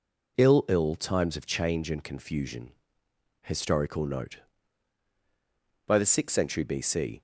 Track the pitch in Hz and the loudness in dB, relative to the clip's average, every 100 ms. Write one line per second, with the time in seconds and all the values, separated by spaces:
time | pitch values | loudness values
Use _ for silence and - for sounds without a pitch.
0 | _ _ _ - 131 143 - 90 78 80 | _ _ _ 4 6 6 4 2 2 -2
1 | - 92 87 80 - - 85 82 80 76 | -2 0 0 -2 -6 -2 0 -2 -4 -6
2 | - 69 - 78 65 60 62 _ _ _ | -8 -12 -6 -4 -4 -8 -14 _ _ _
3 | _ _ _ _ - 80 - 78 73 - | _ _ _ _ -8 -6 0 0 0 -4
4 | 73 67 62 - _ _ _ _ _ _ | -4 -6 -8 -16 _ _ _ _ _ _
5 | _ _ _ _ _ _ _ _ - 107 | _ _ _ _ _ _ _ _ 2 2
6 | 101 - - - 78 - 76 69 - 85 | 4 0 0 -2 0 -2 -4 -4 -2 -2
7 | 64 55 | -4 -6